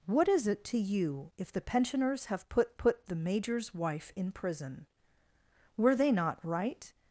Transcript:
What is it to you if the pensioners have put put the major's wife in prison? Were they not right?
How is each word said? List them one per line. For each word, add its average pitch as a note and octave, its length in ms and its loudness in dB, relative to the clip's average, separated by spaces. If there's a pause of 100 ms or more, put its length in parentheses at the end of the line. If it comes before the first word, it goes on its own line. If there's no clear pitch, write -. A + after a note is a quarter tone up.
What C4+ 220 4
is F4 200 4
it G#3 180 -2
to - 120 -2
you F3 600 -2
if - 140 -10
the G3 100 -4
pensioners C4 640 0
have - 240 -6
put - 300 2
put - 300 0
the F3+ 80 -6
major's G#3 600 -4
wife D#3+ 400 -6
in F#3 160 -6
prison? D3+ 560 -8 (880)
Were B3 180 6
they C4+ 180 4
not E3+ 340 0
right? F3+ 480 -4 (180)